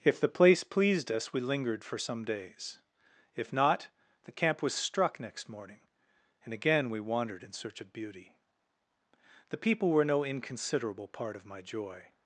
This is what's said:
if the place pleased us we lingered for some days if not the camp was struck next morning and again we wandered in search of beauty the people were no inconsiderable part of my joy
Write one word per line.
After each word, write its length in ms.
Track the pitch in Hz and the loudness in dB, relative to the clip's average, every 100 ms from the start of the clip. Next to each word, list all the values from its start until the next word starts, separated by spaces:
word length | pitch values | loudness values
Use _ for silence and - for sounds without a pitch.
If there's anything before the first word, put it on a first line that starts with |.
if 160 | - 131 | 2 2
the 80 | 156 | 0
place 360 | - 180 175 | 8 8 8
pleased 480 | - 196 202 185 123 | 2 2 4 2 0
us 200 | 113 - | -4 -2
we 100 | 135 | -4
lingered 420 | 123 139 123 107 | -2 -2 -2 -4
for 160 | - 113 | -6 -6
some 260 | - 117 | -4 -6
days 540 | 110 107 92 - - - _ _ _ _ _ | -4 -4 -6 -12 -14 -14 _ _ _ _ _
if 180 | - 117 | -8 -4
not 360 | 135 143 175 - _ _ _ | 4 4 4 -2 _ _ _
the 80 | - | -18
camp 320 | - 165 156 | 0 0 2
was 100 | 143 | 0
struck 460 | - - - 180 - | -2 -2 0 0 0
next 280 | 110 - - | -12 -12 -12
morning 340 | 104 98 104 _ _ _ _ _ _ | -12 -14 -18 _ _ _ _ _ _
and 100 | - | -10
again 360 | 110 156 156 127 | -2 2 2 2
we 100 | 110 | -4
wandered 440 | 107 117 117 92 | -2 -2 -2 -6
in 100 | 101 | -12
search 280 | - 110 - | -12 -12 -12
of 120 | 95 | -14
beauty 420 | 113 107 95 90 _ _ _ _ _ _ _ _ _ - - _ | -10 -12 -12 -20 _ _ _ _ _ _ _ _ _ -20 -20 _
the 80 | - | -2
people 340 | 220 220 185 | 0 2 4
were 120 | 156 | 4
no 220 | 151 143 | 4 2
inconsiderable 840 | 139 135 - 123 - 143 113 98 101 | 0 -4 -6 -8 -2 -2 -2 -6 -12
part 280 | - 117 | -8 -8
of 100 | 101 | -8
my 160 | 98 98 | -12 -14
joy 500 | 92 110 98 92 - _ | -8 -6 -6 -10 -18 _